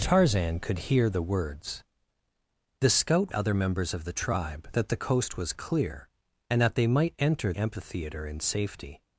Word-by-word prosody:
Tarzan 100 - +4
could 90 -1 -5
hear 125 -5 +4
the 90 -2 -1
words. 85 -5 -4 1.0
The - - +6
scout 180 +5 +4
other 105 0 0
members 95 -3 0
of 85 -3 -6
the 90 +1 -4
tribe 80 -3 -3
that 115 -4 0
the 120 - 0
coast 125 -2 0
was 90 -3 -2
clear - - -3 0.4
and 120 0 +3
that 115 - +3
they 120 - +4
might 145 +8 +3
enter 145 - +1
amphitheater 80 -7 -5
in 75 +1 -9
safety. 95 -6 -3
95 Hz, 165 wpm, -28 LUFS, 85-120 Hz, 1.0 s, The